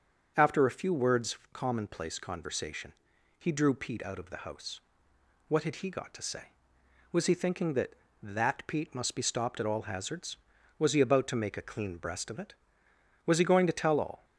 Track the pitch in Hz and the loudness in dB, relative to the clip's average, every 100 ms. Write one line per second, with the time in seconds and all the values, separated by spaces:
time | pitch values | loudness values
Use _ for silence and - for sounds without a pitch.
0 | _ _ _ - 151 156 131 - 185 160 | _ _ _ 4 4 6 4 4 -2 2
1 | 123 123 113 - _ - 131 117 104 - | 4 4 0 -10 _ -4 -2 -2 -4 -8
2 | 82 - - 87 78 - 78 - - _ | -8 -8 -8 -8 -6 -6 -6 -8 -12 _
3 | _ _ _ _ 175 147 147 127 - 117 | _ _ _ _ -4 4 4 4 -4 -6
4 | 92 92 82 76 - 76 - - _ _ | -6 -8 -10 -10 -10 -10 -12 -14 _ _
5 | _ _ _ _ _ 151 156 - 190 - | _ _ _ _ _ 0 0 -6 -6 -8
6 | - - - - - _ _ _ _ _ | -10 -10 -10 -10 -14 _ _ _ _ _
7 | _ 170 175 170 180 185 170 127 - - | _ 0 2 2 0 0 0 0 0 -8
8 | _ _ 107 101 117 - - 156 - 127 | _ _ -8 0 0 0 -6 -6 -4 -6
9 | 120 - - 123 117 - 107 107 101 95 | -4 -2 -4 -2 -4 -2 -2 -2 -4 -8
10 | 95 175 - - _ _ _ _ 156 147 | -6 -8 -10 -14 _ _ _ _ 2 4
11 | 123 135 123 120 107 101 - - 101 85 | 6 4 4 -2 -2 -6 -8 -6 -4 -4
12 | 87 90 - 113 208 - _ _ _ _ | -8 -8 -8 -10 -12 -16 _ _ _ _
13 | _ _ - 165 175 185 175 - 160 147 | _ _ 0 4 6 6 6 2 2 2
14 | 92 - _ | 0 -8 _